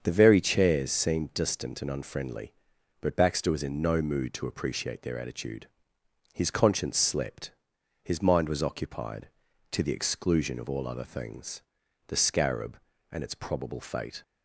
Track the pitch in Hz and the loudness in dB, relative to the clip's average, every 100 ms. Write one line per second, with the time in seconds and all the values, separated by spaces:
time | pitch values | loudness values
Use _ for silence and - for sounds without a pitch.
0 | 92 87 110 101 - - 92 76 67 - | 2 8 10 10 6 4 4 4 0 -2
1 | - 80 76 - 80 - 64 65 71 69 | 0 0 -2 -4 -4 -4 -8 -6 -6 -6
2 | 67 69 65 55 55 _ _ _ _ _ | -6 -6 -6 -8 -12 _ _ _ _ _
3 | 76 - 90 - 90 78 69 71 82 82 | -4 4 4 4 0 0 -2 0 2 2
4 | 76 71 64 - 64 - 67 - - 57 | 0 -2 -4 -6 -8 -4 -6 -4 -8 -8
5 | 62 60 60 - 64 55 - _ _ _ | -8 -8 -8 -8 -10 -10 -14 _ _ _
6 | _ _ _ - 85 - 110 98 71 - | _ _ _ -4 -2 4 4 4 -2 0
7 | - 76 57 - - _ _ _ _ _ | 0 0 -4 -8 -16 _ _ _ _ _
8 | - 82 95 87 78 73 73 - - - | -6 2 4 4 4 0 -2 -4 -8 -8
9 | 55 53 - _ _ _ _ - 73 57 | -8 -10 -14 _ _ _ _ -4 -2 -2
10 | - - 90 82 67 60 64 69 64 62 | -4 -2 2 2 2 -6 -6 -6 -4 -8
11 | 62 67 57 57 - - _ _ _ _ | -8 -10 -10 -12 -14 -14 _ _ _ _
12 | - - - 85 69 58 57 - _ _ | -6 -2 0 2 0 0 -6 -12 _ _
13 | _ 85 73 - - 69 64 62 - 62 | _ -8 -8 -10 -6 -6 -6 -10 -6 -6
14 | 53 - _ _ | -6 -12 _ _